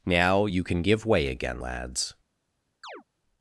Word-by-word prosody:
"Now 95 +3 +4
you 90 -3 -1
can 90 -1 -2
give 110 +4 +2
way 110 -11 +3
again, 65 -1 -6
lads." 60 0 -5
90 Hz, 125 wpm, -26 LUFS, 65-100 Hz, -, Now